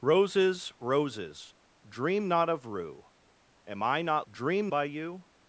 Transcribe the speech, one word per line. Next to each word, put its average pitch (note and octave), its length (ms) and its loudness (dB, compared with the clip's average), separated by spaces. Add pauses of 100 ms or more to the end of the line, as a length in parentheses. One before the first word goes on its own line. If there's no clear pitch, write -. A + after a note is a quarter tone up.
Roses, F#3 760 4
roses, A#2+ 720 -2 (340)
dream E3 400 -2
not E3+ 220 4
of D#3+ 160 -4
rue! F#2 400 -8 (640)
Am G2+ 160 -6
I C#3 180 0
not D#3 280 0
dream F3+ 400 -2
by C#3+ 160 0
you? D#3+ 400 -10 (220)